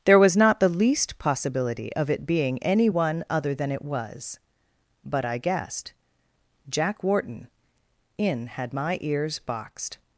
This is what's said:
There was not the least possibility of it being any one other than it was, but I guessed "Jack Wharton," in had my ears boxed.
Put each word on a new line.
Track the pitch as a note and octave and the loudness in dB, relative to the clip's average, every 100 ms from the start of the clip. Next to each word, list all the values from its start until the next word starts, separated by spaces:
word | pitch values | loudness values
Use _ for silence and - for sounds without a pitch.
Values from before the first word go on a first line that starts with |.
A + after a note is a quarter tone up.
There | - G3 | 8 8
was | G3 | 8
not | F3+ A3 G#3+ | 6 4 4
the | F#3 | 2
least | F3 A3+ D4 - - | 4 2 2 -4 -4
possibility | D3+ C3+ C#3+ C3 B2 A#2 A2+ | -2 -2 -2 -2 -2 -4 -6
of | - C#3+ | -4 -2
it | D3 | -2
being | C#3+ E3+ C3+ B2+ | 0 0 0 -2
any | - G3+ A3+ | 0 4 4
one | F3 D#3+ E3 - | 2 -2 -2 -2
other | D#3+ C#3+ | -2 -2
than | C#3 C#3 | -2 -2
it | C#3 | -4
was, | D3 C#3 A2 - - - _ _ _ _ _ _ | -4 -6 -6 -12 -14 -16 _ _ _ _ _ _
but | - C#3 | -4 -2
I | B2 A#2+ | -2 -2
guessed | D#3+ F3 G#2 - - _ _ _ _ _ _ _ C#3 | -2 -2 -4 -12 -14 _ _ _ _ _ _ _ -6
"Jack | D3 E3+ G#3 | -2 -2 -2
Wharton," | F#3 G3+ - A2+ - _ _ _ _ _ _ - | 0 0 -2 -12 -16 _ _ _ _ _ _ -2
in | G#3 B2 A#2+ | -2 -2 -6
had | - B2 | -8 -6
my | C#3 D3+ F#3 | -4 -4 -4
ears | D3+ D3 D#3 - | -2 -2 -2 -6
boxed. | - A2+ G#2+ - - - _ | -8 -8 -10 -12 -12 -14 _